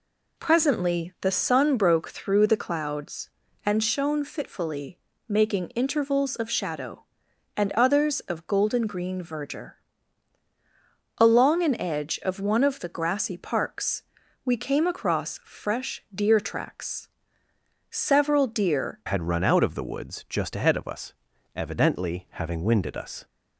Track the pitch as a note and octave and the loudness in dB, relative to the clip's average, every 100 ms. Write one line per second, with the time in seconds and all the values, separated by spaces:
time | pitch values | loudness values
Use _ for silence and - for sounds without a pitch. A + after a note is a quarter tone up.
0 | _ _ _ _ - E4 D#4 - F3+ F3 | _ _ _ _ 2 4 4 2 0 0
1 | E3+ _ F#3+ - - B3+ D4 B3 F#3 E3 | -4 _ -2 -2 2 4 4 4 4 4
2 | E3 - - G3+ G#3 A3 - E3 D3+ D3 | 0 -10 0 4 4 2 0 -4 -4 -6
3 | D#3 - - _ _ _ - G#3+ A3 - | -8 -14 -14 _ _ _ 0 0 0 0
4 | C#4+ D4+ C#4+ - - - E3 C#3+ C#3 - | 0 -2 -4 -6 -8 -6 -4 -4 -8 -14
5 | _ _ - G#3 A3 G3 F3+ - C4+ D4+ | _ _ -2 0 2 0 -2 -2 0 -2
6 | C#4 C#4 C#4 - A3 - F#3 D#3 B2+ - | 0 0 0 -4 -4 -4 -4 -6 -8 -10
7 | _ _ _ _ _ - G3+ - B3 C#4+ | _ _ _ _ _ -2 0 4 4 4
8 | D4+ - - D#3+ - G3 G#3 A#3+ A3 F3+ | 2 -4 -6 -8 0 2 2 0 -2 -4
9 | F3+ F#3 E3+ D#3 C#3+ A2 A#2+ - _ _ | -4 -6 -6 -6 -6 -8 -12 -18 _ _
10 | _ _ _ _ _ _ _ _ _ _ | _ _ _ _ _ _ _ _ _ _
11 | _ _ A3+ A#3 C4+ E4+ E4+ B3 F3+ D3 | _ _ 6 6 4 4 0 0 -2 -4
12 | D3 - F#3+ F3+ G3+ A3 C#4 C4 E3+ - | -4 -4 -4 -4 -2 2 0 0 -8 -4
13 | E3 G3+ - F3 - A3+ D#3 - - - | -2 -2 -6 -8 -4 -2 -2 -4 -6 -8
14 | _ _ _ _ - A#3 - C#4 F4 F4 | _ _ _ _ -2 -2 0 2 2 0
15 | G3 D#3+ E3+ - - - G#3 A#3 B3+ - | -2 -2 -4 -12 -18 -8 -4 -4 -4 -12
16 | _ F#3+ G#3 A3 G#3 - - - - - | _ -2 4 4 2 -8 -10 -12 -12 -12
17 | - _ _ _ _ _ _ _ _ - | -14 _ _ _ _ _ _ _ _ -8
18 | - C#4+ C#4+ D4 C4 A3 F#3+ C#3+ B2 - | 2 2 4 2 2 2 2 2 -2 -8
19 | - G2 E2 E2+ G2 F3 G#2+ D#2+ B1 A1 | -4 -2 2 2 4 4 2 0 -6 -8
20 | C2+ - - - F#2 G2+ C#3+ - - - | -8 -12 -6 -4 -4 0 0 0 -4 -10
21 | - _ _ _ _ - D#2 D#2 C3 - | -14 _ _ _ _ -6 -4 2 2 2
22 | F2+ F2+ _ - E2 E2 F2+ A2+ D#2 G#1+ | -2 -4 _ -8 -4 -2 2 2 2 -6
23 | - - - _ _ | -10 -14 -18 _ _